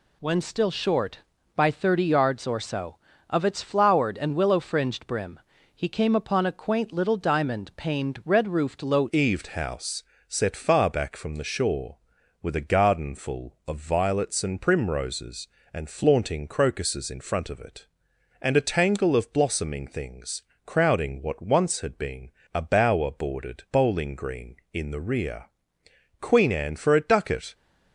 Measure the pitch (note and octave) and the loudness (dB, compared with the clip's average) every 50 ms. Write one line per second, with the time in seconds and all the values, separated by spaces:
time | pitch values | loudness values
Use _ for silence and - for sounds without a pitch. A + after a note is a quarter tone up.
0 | _ _ _ _ D3+ D3+ E3 F3+ - - - A#3 A3 F#3+ - - - G3+ E3+ C3+ | _ _ _ _ -4 0 0 0 -2 -2 -2 0 0 0 0 -2 0 2 2 2
1 | G#2 F#2 - - _ _ _ _ _ _ _ - D3+ D#3 D3+ - - F#3+ F#3 E3+ | 0 -2 -6 -14 _ _ _ _ _ _ _ 2 2 2 2 0 2 2 2 2
2 | F#3 E3 D#3 C#3+ C3+ C3+ C3+ A#2+ - C3 A#2 A2 - - - G2+ F2+ E2 D#2+ _ | 2 4 4 4 4 4 2 -2 -4 -4 -4 -4 -4 -4 -6 -6 -6 -8 -12 _
3 | _ _ _ _ _ _ - E3+ E3+ G3+ G3 - - - - G3+ G3+ G#3 F#3+ D#3 | _ _ _ _ _ _ -2 0 0 0 -2 -2 -12 -4 2 4 6 6 6 4
4 | B2 G#2+ G#2+ - D3 D3+ C#3+ D#3 G3 G3 F#3+ F3 - - - D#3 C#3 B2+ A#2+ - | 2 0 -2 -2 -4 -2 0 2 2 4 2 2 0 0 -2 0 0 0 -4 -6
5 | - - B2 A2 G2 F2+ F2 - _ _ _ _ _ _ _ _ F#3 E3+ - - | -8 -6 -6 -4 -4 -8 -12 -18 _ _ _ _ _ _ _ _ -6 -4 0 0
6 | A3 A3+ A3 A3 G#3+ - G3 F#3+ F#3 F3+ F3 - - - A3 A3+ A3+ - - E3+ | 2 2 2 2 0 2 0 2 2 0 -4 -4 -4 -2 -2 -2 -2 -4 -2 -2
7 | F#3 G3+ A3+ G3 - E3+ D3 D#3 D3+ C3+ A#2+ G#2+ G2 - _ - - E3 D3 C#3 | 0 0 0 0 2 2 2 2 0 -2 -4 -6 -8 -12 _ -8 -4 -4 -2 -2
8 | C3+ C#3 C3+ - - D#3 F#3+ A3+ A#3 G#3 F3 E3 D3 C3 - - D3 C3+ C#3+ C#3+ | -2 -4 -6 -6 -2 2 2 2 2 2 0 0 0 0 -4 -8 -2 2 2 2
9 | C#3 A#2 - D3+ C#3+ B2+ G2 E2+ - - - - D2+ C2 B1+ - - - - - | 2 2 2 2 4 4 2 0 -4 -8 -6 -6 -6 -6 -6 -8 -8 -10 -10 -10
10 | _ _ _ _ _ _ - - - G2 - - - - E3 D#3 A2 E2+ - D2+ | _ _ _ _ _ _ -2 0 0 0 0 -2 0 2 4 4 4 2 0 -2
11 | D2 - - - - D#2+ D2+ D2+ D2 - - - C3 G#2+ D#2+ C#2 B1+ A1+ - _ | -4 -4 -8 -10 -10 -8 -8 -6 -8 -8 -4 -2 0 0 0 -2 -6 -10 -14 _
12 | _ _ _ _ _ _ _ _ - E2+ D2+ E2 C#2+ - F#2 F#2+ G2+ G#2 G2 E2 | _ _ _ _ _ _ _ _ -6 -2 -2 -2 0 2 4 4 6 4 4 2
13 | D#2 C#2+ C2+ - - D2 C2 B1 B1+ B1 _ _ _ - D#2+ D2 D2+ E2 E2+ E2+ | -2 -8 -8 -8 -8 -8 -8 -8 -10 -14 _ _ _ -8 -8 -8 -4 0 0 2
14 | F#2 G2 G2 G2+ G2+ - - - - F#2+ F#2 F#2+ - F3 F#3 F3 A#2+ F2+ D#2 C#2+ | 2 2 0 0 -2 -2 -4 -4 -4 -4 -6 -2 2 2 2 2 2 0 -2 -2
15 | C2+ B1+ B1 - A1+ A#1+ - - - _ _ _ _ _ - D#2 D#2+ D#2+ - - | -4 -4 -8 -10 -12 -12 -14 -14 -16 _ _ _ _ _ -10 -10 -10 -10 -8 2
16 | C#3 D3+ C#3+ B2+ G2 - F2 D2+ D2 - - - C#3 C3 - - - - - C#2+ | 4 6 6 6 2 -2 -6 -6 -8 -6 0 2 2 2 2 -2 -6 -4 -6 -6
17 | C2+ - C2 B1+ - - A2 F#2 E2+ - C#2+ - - - _ - - _ _ _ | -8 -10 -12 -12 -6 -4 -4 -4 -2 -6 -10 -12 -14 -18 _ -20 -20 _ _ _
18 | _ _ _ _ _ _ _ _ - C3 C3 D3 - - - F3 F3 F#3+ G#3 G3+ | _ _ _ _ _ _ _ _ -4 2 2 2 2 2 0 2 2 2 2 2
19 | G3 F3 C#3+ A#2+ G#2+ _ - C#3+ D3 C#3 - - F2+ D#2 D2 C#2 C#2 C2 - D#2 | 2 4 4 2 0 _ 0 0 2 2 0 -4 -4 -4 -4 -6 -8 -8 -8 -10
20 | C2+ B1+ B1+ B1+ - - - - _ _ _ _ _ - - D#3 E3 E3 B2 F2 | -10 -10 -12 -16 -12 -12 -12 -12 _ _ _ _ _ -2 0 2 2 4 2 0
21 | D#2 C2+ C2+ C2+ C#2 D#2 - - E2+ G2 C3 E3+ F#3 E3+ - - - D2+ C2+ _ | -2 -4 -6 -6 -6 -8 -8 -6 -2 0 2 2 2 0 -4 -6 -6 -10 -6 _
22 | D2 C2+ C2 C2 B1+ B1+ _ _ _ _ - E2+ D#2+ - G#2 G2+ A#2 A#2+ G#2 E2+ | -8 -8 -8 -12 -16 -18 _ _ _ _ -6 -6 -2 2 2 2 4 4 2 2
23 | D2 C#2 C2 _ D2+ C#2 C2+ C2 - B1 B1 - - _ - C3+ C3+ B2 G2+ E2 | 0 -2 -4 _ -6 -4 -4 -6 -8 -10 -14 -14 -14 _ 2 4 4 4 2 0
24 | D2+ C#2+ C#2 C#2 C#2+ C2+ B1+ A#1+ B1 A#1+ C2 _ _ _ - E2+ D#2 D2 C#2+ D2 | -2 -4 -6 -8 -8 -8 -8 -8 -12 -16 -20 _ _ _ -6 -6 -4 -4 -6 -6
25 | D#2+ G#2 C3+ B2 F2 C#2 A1+ A1 - _ _ _ _ _ _ _ _ - _ _ | -4 -4 -4 -2 -2 -4 -6 -10 -14 _ _ _ _ _ _ _ _ -20 _ _
26 | _ _ _ _ - - A#3+ A#3+ G3 C3 F#2 D#2 D2 D2 D#2 - - D3 D3 D#3 | _ _ _ _ 0 4 6 6 6 4 2 0 0 -2 -4 -2 2 4 4 4
27 | D3+ - A3+ G#3 - - D2+ - - - - _ _ _ _ _ _ _ | 6 4 2 2 4 0 -4 -4 -4 -14 -18 _ _ _ _ _ _ _